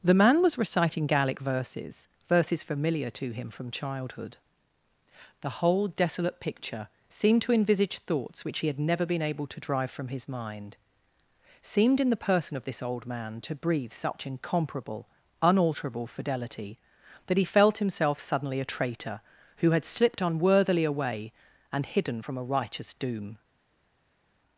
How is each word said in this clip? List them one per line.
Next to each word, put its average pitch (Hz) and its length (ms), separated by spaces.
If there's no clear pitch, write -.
The 180 120
man 233 260
was 359 160
reciting 170 480
Gaelic 139 340
verses, 131 680
verses 170 360
familiar 147 480
to 127 200
him 113 200
from 123 180
childhood. 131 680
The 135 180
whole 190 280
desolate 175 520
picture - 480
seemed 220 360
to - 80
envisage 202 480
thoughts - 440
which - 160
he 160 80
had 139 120
never 170 260
been 165 160
able 151 240
to - 140
drive 131 320
from 135 160
his 127 200
mind, 107 480
seemed 247 380
in 262 100
the 233 60
person 175 420
of - 80
this - 180
old 123 240
man 113 360
to - 120
breathe 147 380
such - 340
incomparable, 131 800
unalterable 156 640
fidelity 120 720
that 185 120
he 196 60
felt 208 320
himself 175 420
suddenly 135 400
a 135 80
traitor 113 560
who 165 140
had 160 140
slipped - 360
unworthily 180 640
away 123 480
and 139 140
hidden 120 360
from 131 160
a 127 80
righteous 135 480
doom. 113 460